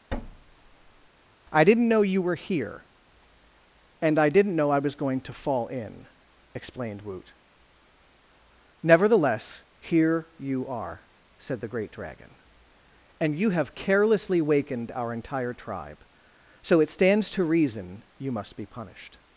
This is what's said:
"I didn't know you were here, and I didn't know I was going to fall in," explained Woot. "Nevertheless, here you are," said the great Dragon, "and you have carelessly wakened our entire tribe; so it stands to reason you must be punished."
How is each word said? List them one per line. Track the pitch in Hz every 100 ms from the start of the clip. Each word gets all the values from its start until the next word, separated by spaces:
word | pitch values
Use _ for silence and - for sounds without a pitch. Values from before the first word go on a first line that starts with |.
| _ 240 240 - - _ _ _ - _ _ _ _ _ -
"I | 156
didn't | 160 226 233
know | 220
you | 202 190
were | 175 165
here, | - 175 101 82 - _ _ _ _ _ _ _ _ _ _ _
and | 160 156
I | 151
didn't | 170 208 165
know | 147
I | 143
was | 143
going | - 139 131
to | -
fall | 117 156 131 117
in," | 127 101 90 - _ _ _ _
explained | - - 131 117 104
Woot. | 104 92 - _ _ _ _ _ _ _ _ _ _ _ _ _ _ _
"Nevertheless, | 160 165 208 220 143 110 - - _ _
here | - 165 160 165 160 -
you | 139 131 127
are," | 120 87 87 _ _ _ _
said | - 123
the | 107
great | 117 101
Dragon, | - 82 65 57 - _ _ _ _ _ _ _ _
"and | 160
you | 147 220
have | 175 139
carelessly | - - 196 214 214 - 180
wakened | 151 147 143 123 117
our | 127 117
entire | 117 - 135 123
tribe; | 117 - 95 73 78 - _ _ _ _ _
so | - 170
it | 151
stands | - 185 208 202
to | -
reason | 165 165 147 107 90 101 - _
you | 135
must | 113 98 -
be | 104
punished." | - 98 - - - _